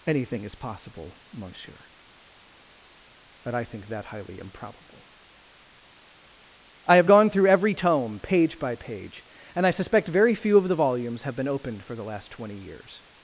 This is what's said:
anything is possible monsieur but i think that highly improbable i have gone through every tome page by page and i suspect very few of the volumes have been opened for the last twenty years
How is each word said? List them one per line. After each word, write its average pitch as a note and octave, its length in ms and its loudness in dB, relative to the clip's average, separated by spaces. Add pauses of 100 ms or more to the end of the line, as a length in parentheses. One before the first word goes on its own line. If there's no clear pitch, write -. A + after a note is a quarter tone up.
anything B2+ 360 -2
is G#2 120 -12
possible F#2+ 600 -14 (140)
monsieur - 540 -14 (1600)
but A#2+ 100 -8
i A#2+ 100 -4
think G#2 240 -12
that G#2+ 180 -10
highly F#2+ 340 -14
improbable - 680 -18 (1800)
i F3 80 8
have F3 120 6
gone G#3 240 8
through F#3+ 180 4
every F#3+ 260 4
tome B2+ 460 0
page E3 380 2
by B2 180 -4
page F#2+ 500 -14 (280)
and F3+ 120 0
i F3+ 40 4
suspect F#3+ 380 0
very G#3 260 4
few G#3 220 2
of F#3 120 6
the F3+ 80 2
volumes B2 480 0
have C3+ 120 -6
been C3+ 120 -4
opened B2 360 -6
for A#2+ 120 -10
the A2+ 80 -10
last G#2 280 -10
twenty G#2 240 -12
years - 480 -16 (200)